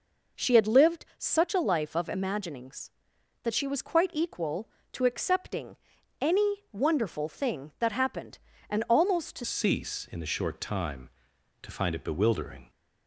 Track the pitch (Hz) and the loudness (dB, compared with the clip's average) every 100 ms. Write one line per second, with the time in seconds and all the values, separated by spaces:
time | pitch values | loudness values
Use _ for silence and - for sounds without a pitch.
0 | _ _ _ - - 233 208 240 320 339 | _ _ _ -8 6 6 8 8 8 4
1 | - _ - - 349 370 254 165 151 165 | -14 _ -2 0 2 0 2 0 0 -4
2 | 170 190 190 208 180 135 131 - - _ | -2 -4 -2 -4 -6 -10 -12 -14 -16 _
3 | _ _ _ _ 233 - 277 277 - 320 | _ _ _ _ -4 -2 -2 -4 0 2
4 | 359 294 339 - 156 160 226 _ _ - | 2 -2 -4 -2 -4 -4 -8 _ _ 0
5 | 254 - - 370 - 160 120 - _ _ | 0 0 0 -2 0 -8 -8 -16 _ _
6 | _ _ 294 370 415 403 _ 196 285 302 | _ _ 0 2 2 -2 _ -2 0 2
7 | 208 - 151 - 190 143 139 _ 226 208 | -2 -4 -6 -2 -4 -4 -10 _ -2 0
8 | 262 180 113 - _ _ - 214 - 240 | -2 -4 -12 -18 _ _ -4 -4 4 4
9 | 370 349 - - 240 - 208 92 67 - | 4 2 -2 -10 -8 -2 0 0 -4 -10
10 | - 87 82 - 87 - - 101 82 67 | -8 -8 -6 -2 -2 -4 -4 -2 -2 -4
11 | 64 _ _ _ _ _ - - 92 80 | -12 _ _ _ _ _ -16 -2 -2 -2
12 | 85 78 110 110 64 65 64 _ _ _ | -4 2 2 2 -4 -12 -18 _ _ _